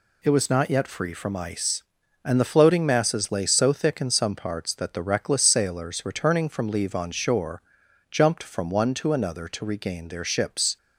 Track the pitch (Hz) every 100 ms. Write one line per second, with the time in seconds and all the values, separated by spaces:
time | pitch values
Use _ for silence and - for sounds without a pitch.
0 | _ _ 151 143 - 131 - 135 - -
1 | 90 85 104 98 85 85 - - _ _
2 | _ _ - 127 120 160 156 175 156 123
3 | 113 110 - 101 92 - 131 143 160 -
4 | 131 - 110 95 90 82 - - 90 90
5 | 90 101 - 139 - 117 95 87 85 -
6 | 98 - 151 165 156 - 110 107 98 92
7 | 87 - - 117 80 85 _ _ _ _
8 | _ - 156 165 - - 85 98 117 131
9 | 151 147 92 82 85 - 107 104 101 87
10 | 82 87 85 - 104 - - - _